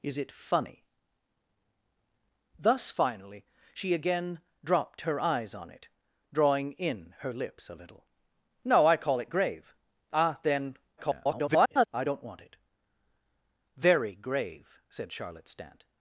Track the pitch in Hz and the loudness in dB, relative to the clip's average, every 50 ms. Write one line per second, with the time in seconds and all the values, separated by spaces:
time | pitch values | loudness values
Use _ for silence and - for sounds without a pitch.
0 | - 143 131 143 135 - - - - - 180 160 117 - - _ _ _ _ _ | -6 -4 -4 -4 -6 -8 -12 -20 -4 0 0 0 0 -2 -14 _ _ _ _ _
1 | _ _ _ _ _ _ _ _ _ _ _ _ _ _ _ _ _ _ _ _ | _ _ _ _ _ _ _ _ _ _ _ _ _ _ _ _ _ _ _ _
2 | _ _ _ _ _ _ _ _ _ _ _ - 151 214 269 254 - - - - | _ _ _ _ _ _ _ _ _ _ _ 0 2 2 4 4 2 0 2 2
3 | 156 127 113 98 95 98 101 101 _ _ _ _ _ - _ - - 190 175 165 | 0 0 0 -6 -14 -16 -16 -18 _ _ _ _ _ -16 _ -6 -2 0 0 0
4 | 147 180 180 175 175 175 175 160 _ _ _ _ - - 185 156 - - _ - | 0 0 -2 0 -2 -6 -8 -10 _ _ _ _ -2 0 0 0 0 -2 _ -8
5 | - 160 147 - 147 170 151 123 113 104 - 98 87 82 85 - - - _ _ | -6 -4 -4 -2 0 0 0 -2 -4 -6 -10 -10 -12 -14 -16 -20 -20 -20 _ _
6 | _ _ _ _ _ _ - 151 151 143 139 139 139 143 143 - 180 165 123 98 | _ _ _ _ _ _ 2 4 4 6 4 2 0 -6 -6 -4 -4 -4 -4 -4
7 | 80 85 90 - - 135 117 123 131 - _ - - - 85 82 87 - - - | -10 -18 -18 -8 -8 -6 -4 -4 -6 -6 _ -10 -10 -10 -10 -12 -16 -20 -20 -20
8 | _ _ _ _ _ _ _ _ _ _ _ _ _ 247 254 185 151 160 170 160 | _ _ _ _ _ _ _ _ _ _ _ _ _ 4 4 6 8 6 6 4
9 | - 156 135 123 120 - - 180 190 135 87 80 - - _ _ _ _ _ _ | 2 0 0 0 -2 -2 0 0 0 0 -2 -6 -14 -20 _ _ _ _ _ _
10 | _ _ - 156 165 165 147 - - 151 143 139 139 135 131 _ _ _ _ _ | _ _ 0 2 2 2 0 0 0 0 0 0 -2 -6 -10 _ _ _ _ _
11 | - 156 139 - - - - 120 147 143 156 160 202 - - 285 240 _ - 123 | -4 -4 -4 0 -2 -2 0 0 -2 2 4 4 4 4 4 0 0 _ 0 -2
12 | 131 143 143 - - 117 92 - - - - _ _ _ _ _ _ _ _ _ | -2 -2 -4 -4 -8 -14 -14 -16 -20 -20 -20 _ _ _ _ _ _ _ _ _
13 | _ _ _ _ _ _ _ _ _ _ _ _ _ _ _ 131 143 175 180 151 | _ _ _ _ _ _ _ _ _ _ _ _ _ _ _ 2 4 4 4 4
14 | 117 104 98 104 104 127 131 139 117 90 80 73 - _ - _ _ _ - - | 2 -4 -8 -10 -8 -4 -4 -2 -4 -4 -8 -14 -20 _ -20 _ _ _ -10 -10
15 | 110 - - - 110 90 85 80 _ - - - 85 73 - _ - _ _ _ | -10 -10 -10 -10 -10 -10 -12 -10 _ -8 -8 -8 -10 -18 -20 _ -20 _ _ _